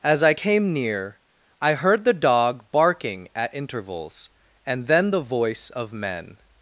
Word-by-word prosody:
As 150 +1 +3
I 155 -1 +7
came 205 +4 +1
near 105 -8 -4 0.4
I 150 +1 +4
heard 190 +8 +2
the 245 - +6
dog 120 - +2
barking 150 - +1
at 115 - -3
intervals, 115 - -9 0.4
and 125 -2 -4
then 170 +6 +4
the 190 -3 0
voice 115 -4 -2
of 120 -3 -8
men. 95 -7 -8
125 Hz, 155 wpm, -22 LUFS, 110-160 Hz, 0.4 s, I